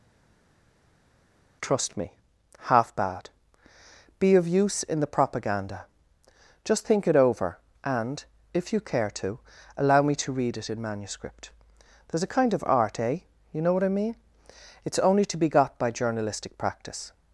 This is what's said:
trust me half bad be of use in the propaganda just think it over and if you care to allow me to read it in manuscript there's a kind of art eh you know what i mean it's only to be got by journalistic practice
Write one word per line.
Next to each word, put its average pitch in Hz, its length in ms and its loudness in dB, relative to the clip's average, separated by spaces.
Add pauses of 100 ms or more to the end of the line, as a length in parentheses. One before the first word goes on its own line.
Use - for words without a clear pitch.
(1600)
trust - 360 -2
me 85 160 -8 (520)
half 120 320 2
bad 92 340 -6 (880)
be 190 160 6
of 175 140 6
use 196 340 2
in 156 180 -4
the 147 60 2
propaganda 101 800 -2 (800)
just - 220 -2
think 208 200 2
it 160 100 4
over 113 420 2 (260)
and 131 400 -4 (300)
if - 180 -4
you 214 80 0
care 113 300 -2
to 101 300 -6 (380)
allow 143 240 6
me 147 140 2
to - 160 -6
read 123 260 -2
it 107 120 -10
in 113 120 -6
manuscript 104 680 -12 (580)
there's 165 140 -4
a 190 40 -4
kind 254 280 0
of 160 120 -4
art 113 340 2
eh 123 180 -2 (340)
you 156 100 -6
know 175 100 2
what 185 120 0
i 190 40 0
mean 208 280 -4 (680)
it's - 140 -4
only 190 280 4
to - 100 -8
be 160 120 0
got 139 300 2
by 123 120 0
journalistic 113 680 -4
practice - 540 -8 (220)